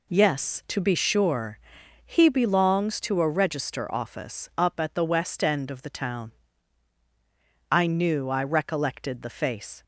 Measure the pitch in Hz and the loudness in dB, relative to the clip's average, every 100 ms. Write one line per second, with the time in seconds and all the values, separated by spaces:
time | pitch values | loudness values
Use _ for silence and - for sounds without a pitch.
0 | _ 180 208 143 - - - - 180 175 | _ 4 4 2 -6 -10 -6 -2 0 0
1 | - 208 190 127 110 107 - - - - | 0 2 2 0 -4 -10 -20 -20 -20 -20
2 | - - 330 254 226 190 190 190 214 - | -4 4 6 6 2 4 4 2 0 -4
3 | - 185 156 160 190 147 - - 110 117 | -2 0 2 2 0 -2 -8 -8 -4 -4
4 | 120 - - - - - 175 - 156 - | -4 -8 -12 -12 -10 0 0 0 -4 -2
5 | 165 165 170 - 160 147 135 127 180 - | 0 0 -2 -2 0 0 -4 -8 -10 -6
6 | 127 120 113 _ _ _ _ _ _ _ | -6 -4 -10 _ _ _ _ _ _ _
7 | _ _ _ _ _ _ _ 156 170 165 | _ _ _ _ _ _ _ 2 2 2
8 | 175 151 131 131 139 156 - 151 143 - | 2 0 0 -2 0 0 0 -2 -2 -4
9 | - 123 120 - 143 110 - - | -8 -8 -10 -4 -4 -4 -10 -18